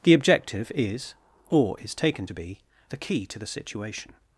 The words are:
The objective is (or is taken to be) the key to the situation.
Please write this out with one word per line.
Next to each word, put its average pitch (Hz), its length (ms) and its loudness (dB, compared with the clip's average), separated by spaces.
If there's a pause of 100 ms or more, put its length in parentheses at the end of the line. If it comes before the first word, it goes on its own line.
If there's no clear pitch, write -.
The 165 120 10
objective 139 580 2
is 113 400 -2 (380)
(or 127 280 2
is - 140 -12
taken 147 320 -2
to 90 100 -12
be) 87 280 -12 (300)
the 139 80 -10
key 101 300 -4
to - 100 -14
the 104 80 -10
situation. - 680 -10 (240)